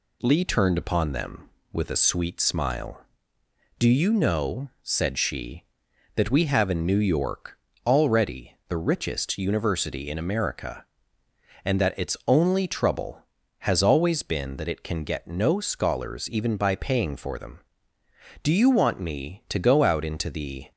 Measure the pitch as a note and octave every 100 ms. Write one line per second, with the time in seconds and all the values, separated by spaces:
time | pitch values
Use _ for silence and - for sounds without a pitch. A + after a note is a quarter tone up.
0 | _ _ A#2+ D#3 F3+ - F#2+ E2 - F2
1 | D#2 B1+ G1+ G#1 - _ _ - - C2
2 | G#2+ F2+ E2+ - - D#2+ C2+ A#1 G#1+ -
3 | _ _ _ _ _ _ _ _ A#2+ C3
4 | F#3 A3+ B2 E2 C#2 G2+ C#3 _ - -
5 | D2+ C2+ - C#2+ A#1+ E2+ _ _ _ _
6 | _ - G#2 C#3 D#3 C3+ G2 E2+ E2+ G2+
7 | G#2 D2+ C2 G1+ - - _ _ A#2+ C#3
8 | D3+ A2+ G2+ B1+ - _ _ E2+ F#2 F3+
9 | - - - - F#2+ G#2 A2 F#2 D#2 C2+
10 | C#2+ D#2 F2 A2 F2+ - B1 A#1 _ _
11 | _ _ _ _ _ - G2 G2 F#2 -
12 | F2+ - - C#3 F3 F#3+ F#3 - G2+ C#2+
13 | G#1 - _ _ _ _ - F2 G2 C#3+
14 | F3 D#3+ - D#2 C2+ C2+ E2 D#2+ - E2+
15 | D2+ D#2 - F2 A2+ G3 - - F2+ C2+
16 | A#1 A1+ - A2 A#2 G#2+ G2+ F#2+ - B2+
17 | E2+ C#2 C#2 B1 G#1+ B1+ _ _ _ _
18 | _ _ - - C#3+ F3+ B3+ B3 B2+ -
19 | E2+ C#2+ C#2 F#2+ _ G2 A#2 D3 A#2 D#2
20 | D#2 D#2 E2 C#2+ C#2+ C2+ -